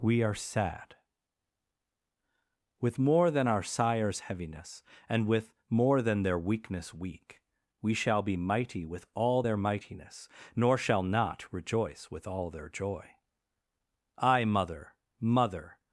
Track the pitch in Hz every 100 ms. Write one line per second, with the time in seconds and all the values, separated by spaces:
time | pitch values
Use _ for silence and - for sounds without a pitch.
0 | 113 117 110 101 - 113 92 - - -
1 | _ _ _ _ _ _ _ _ _ _
2 | _ _ _ _ _ _ _ _ 120 -
3 | 135 165 175 147 123 107 - - 117 113
4 | 107 95 - 90 82 78 - - _ -
5 | - 113 107 113 110 _ _ 113 127 139
6 | 113 104 95 87 85 110 - 92 - 82
7 | 90 82 - - _ _ _ _ 107 113
8 | - 104 101 92 90 110 123 92 80 87
9 | - - 120 127 120 104 104 104 - 90
10 | 71 - - - - - 120 127 - 104
11 | 92 110 104 - - 92 - 113 95 -
12 | - - 104 92 87 80 76 - 98 87
13 | - _ _ _ _ _ _ _ _ _
14 | _ - 123 127 110 104 87 85 - _
15 | _ _ 113 123 117 90 87 - _